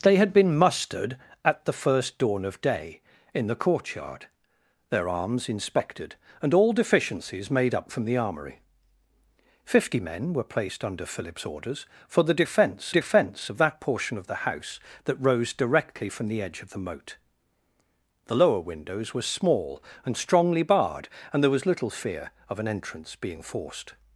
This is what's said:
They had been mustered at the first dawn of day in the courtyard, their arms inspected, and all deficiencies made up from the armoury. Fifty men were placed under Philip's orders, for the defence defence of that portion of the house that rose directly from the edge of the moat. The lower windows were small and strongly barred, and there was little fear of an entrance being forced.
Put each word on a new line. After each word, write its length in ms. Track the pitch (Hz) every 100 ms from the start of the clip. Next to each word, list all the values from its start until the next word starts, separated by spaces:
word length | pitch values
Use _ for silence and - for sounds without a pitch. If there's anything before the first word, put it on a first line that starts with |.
They 120 | 196
had 180 | 196 208
been 240 | 202 190 151
mustered 600 | 180 - - - 123 127 - -
at 200 | 160 -
the 80 | -
first 440 | - 147 135 123 _
dawn 260 | 120 101
of 160 | 95 -
day 400 | 139 98 80 - _ _ _
in 100 | 147
the 100 | 107
courtyard, 720 | 117 185 156 - - 69 67 - _ _ _ _ _ _
their 180 | 110 87
arms 400 | 87 95 123 -
inspected, 680 | 107 - - - - - - _ -
and 140 | 151
all 180 | 175 220
deficiencies 760 | 233 - 196 - 98 - 95 101
made 240 | 131 127
up 160 | 107 -
from 140 | -
the 120 | 110 123
armoury. 440 | 110 76 71 - _ _ _ _ _ _ _ _ _ _
Fifty 360 | - 247 - 120
men 340 | 85 85 156
were 220 | 156 -
placed 280 | - 95 -
under 220 | 107 90
Philip's 400 | 87 - 85 82
orders, 400 | - 76 117 143 - - -
for 160 | -
the 100 | 160
defence 600 | 170 160 - 196 - -
defence 600 | 175 - 208 101 - -
of 80 | 107
that 240 | 156 -
portion 340 | - 113 - 107
of 120 | 92
the 180 | 98 135
house 300 | 76 - - - -
that 160 | - 135
rose 320 | 131 123 117
directly 560 | - 120 151 - - 101
from 180 | - 110
the 140 | 110
edge 220 | 95 -
of 80 | 101
the 140 | 101
moat. 340 | 90 76 - - _ _ _ _ _ _ _ _ _ _
The 120 | - 117
lower 240 | 170 101
windows 520 | 82 80 78 98 110
were 240 | 127 - -
small 460 | 180 123 73 69 - - -
and 100 | 113
strongly 460 | - 180 175 165
barred, 480 | 165 202 92 71 - - -
and 80 | 147
there 100 | 143
was 140 | 135 185
little 240 | 170 113
fear 400 | - 110 80 76 _ _
of 100 | 110
an 100 | 110
entrance 460 | 104 - 82 78
being 280 | - 104 80
forced. 500 | - 110 76 - - - _